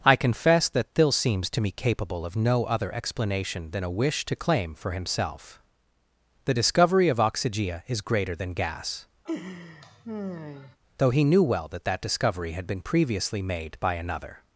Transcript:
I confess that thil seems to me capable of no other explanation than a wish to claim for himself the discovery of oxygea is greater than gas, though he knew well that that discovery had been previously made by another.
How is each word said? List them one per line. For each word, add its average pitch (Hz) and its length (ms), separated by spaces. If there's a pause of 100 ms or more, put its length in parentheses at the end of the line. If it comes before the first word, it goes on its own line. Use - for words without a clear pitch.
I 135 120
confess 160 540
that - 260
thil 156 160
seems 98 400
to - 100
me 104 80
capable 92 560
of 85 100
no 120 280
other 104 300
explanation 98 760
than 95 140
a 90 80
wish 120 340
to 143 100
claim 95 380
for 92 180
himself 87 720 (840)
the 135 100
discovery 175 560
of 120 80
oxygea 107 720
is 120 100
greater 98 340
than 90 200
gas, - 540 (1900)
though 135 100
he 143 160
knew 175 180
well 95 260
that 85 160
that 92 180
discovery 90 480
had 87 160
been 95 160
previously 117 580
made 85 400
by 90 140
another. 85 480 (140)